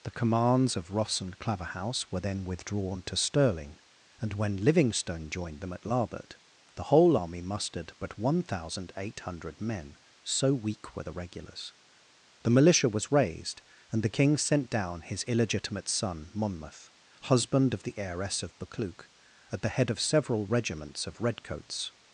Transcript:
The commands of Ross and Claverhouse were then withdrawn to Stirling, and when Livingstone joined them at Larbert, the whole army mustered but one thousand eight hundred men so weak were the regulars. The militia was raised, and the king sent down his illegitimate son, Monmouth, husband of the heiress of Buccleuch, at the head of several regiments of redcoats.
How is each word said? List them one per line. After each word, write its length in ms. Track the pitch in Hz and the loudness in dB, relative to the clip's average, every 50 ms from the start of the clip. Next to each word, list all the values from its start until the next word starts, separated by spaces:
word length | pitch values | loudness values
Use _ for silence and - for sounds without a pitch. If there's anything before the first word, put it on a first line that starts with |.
| - | -8
The 140 | - - | -8 -4
commands 580 | - 123 113 113 117 117 123 127 127 131 120 - | 0 2 4 4 4 6 6 6 6 4 2 0
of 140 | 95 87 87 | -4 -4 -2
Ross 320 | 95 107 107 - - - | -2 -2 0 0 -2 -4
and 160 | 98 90 90 | -4 -6 -10
Claverhouse 680 | - - 123 107 92 87 80 - 92 92 113 131 - - _ | -6 -4 -4 -2 -2 -4 -8 -6 -6 -6 -4 -4 -6 -6 _
were 120 | - 92 | -4 -4
then 220 | 90 98 95 98 95 | -2 -2 -4 -4 -4
withdrawn 600 | 90 90 87 - - 101 104 98 92 95 92 - | -6 -6 -8 -6 -4 -4 -2 -2 -2 -4 -6 -8
to 120 | - 95 | -6 -4
Stirling, 640 | 87 - - - 143 143 123 92 80 73 73 78 - _ _ _ _ _ _ _ - | -2 -2 0 2 4 4 4 2 0 -6 -12 -14 -18 _ _ _ _ _ _ _ -8
and 140 | 113 107 101 | -6 -4 -2
when 240 | 101 107 104 101 | -2 0 0 0
Livingstone 720 | 92 101 135 160 180 147 117 104 - - - 87 82 80 78 | 4 4 6 6 6 4 4 2 -2 -4 -4 -6 -6 -6 -6
joined 320 | - 90 87 82 78 73 | -6 -6 -6 -6 -8 -8
them 120 | 95 92 90 | -8 -8 -8
at 120 | - - | -8 -4
Larbert, 520 | 98 120 127 110 87 - - - - - - _ _ _ _ _ _ _ | 0 0 0 0 0 -4 -12 -12 -14 -20 -20 _ _ _ _ _ _ _
the 160 | - 92 - | -10 0 6
whole 260 | 139 156 175 175 | 8 8 8 8
army 280 | 147 98 87 82 87 87 | 6 4 2 -2 -6 -8
mustered 520 | 87 92 101 104 - - - 90 82 - - _ | -4 -4 -4 -4 -4 -6 -6 -8 -10 -10 -10 _
but 220 | 98 87 - - | -10 -10 -6 -2
one 240 | 104 131 151 180 | 0 0 2 0
thousand 500 | 175 - - 90 82 82 - 101 90 85 - 98 | 0 -2 -6 -6 -6 -8 -8 -8 -10 -10 -8 -8
eight 220 | 98 110 - - | -8 -8 -10 -8
hundred 380 | - - 90 82 82 82 76 - | -8 -8 -8 -8 -10 -12 -10 -6
men 380 | 104 113 113 92 73 69 73 - _ _ _ _ | -6 -6 -6 -6 -8 -12 -16 -20 _ _ _ _
so 300 | _ - - - 139 135 | _ -6 -2 0 2 2
weak 420 | 143 123 104 107 107 - - - - | 2 2 -2 -4 -4 -6 -12 -12 -12
were 100 | 92 85 | -10 -10
the 100 | - 80 | -8 -8
regulars. 580 | 85 87 90 - 87 82 - - - - - _ _ _ _ _ _ _ _ _ _ _ _ _ _ | -8 -10 -10 -10 -14 -14 -14 -14 -14 -14 -14 _ _ _ _ _ _ _ _ _ _ _ _ _ _
The 80 | - 117 | 2 4
militia 400 | 120 131 143 175 165 - - 123 | 6 8 8 8 8 6 4 2
was 220 | 101 107 - - | 2 0 0 2
raised, 500 | 139 143 123 87 80 82 85 - - - _ _ - - - _ | 4 4 4 2 -2 -8 -10 -12 -12 -12 _ _ -20 -20 -12 _
and 120 | - 113 | -2 0
the 80 | 104 110 | 0 0
king 260 | - - 139 143 151 | 2 4 4 4 4
sent 320 | 135 - - 156 147 131 - | 2 2 2 2 0 0 0
down 320 | - 110 95 87 87 85 | -2 -2 -2 -2 -6 -8
his 240 | - - 107 95 - | -6 -8 -6 -6 -2
illegitimate 600 | - 120 117 117 104 - 98 - - 107 98 - | 0 2 2 2 2 0 -2 -2 -4 -6 -6 -4
son, 440 | - - - 117 98 85 78 76 80 - | -4 -2 -2 -2 -2 -4 -6 -8 -8 -4
Monmouth, 560 | 104 110 104 92 80 78 76 - - - - _ _ _ _ - - - | -2 -2 -2 -2 -6 -10 -12 -14 -18 -20 -20 _ _ _ _ -20 -16 2
husband 480 | - 135 120 113 - - 135 135 127 | 4 4 4 4 4 4 4 4 4
of 120 | 113 98 - | 2 -2 -6
the 120 | 123 - | -6 -6
heiress 460 | 107 101 92 87 90 98 101 - - | -4 -6 -4 -4 -4 -4 -4 -4 -6
of 160 | - 87 _ _ | -6 -8 _ _
Buccleuch, 480 | 92 - - - 113 90 85 - - - _ _ - - - - - - | -12 -10 -6 -6 -6 -6 -6 -12 -20 -20 _ _ -20 -20 -20 -20 -10 -8
at 100 | - 98 | -8 -4
the 60 | - 107 | -2 -2
head 220 | - - 127 - | 2 2 2 2
of 100 | 113 - | 2 -2
several 440 | - - - 151 135 - 123 107 104 | 0 2 2 2 2 2 0 0 2
regiments 640 | 98 113 120 110 - 85 78 76 73 69 - - | 2 0 0 2 0 -6 -6 -8 -10 -8 -8 -8
of 140 | 85 82 - | -8 -6 -2
redcoats. 720 | 104 120 107 - - - 78 73 - _ - - - - - _ _ _ | -2 0 0 -2 -8 -10 -10 -10 -8 _ -8 -8 -8 -10 -10 _ _ _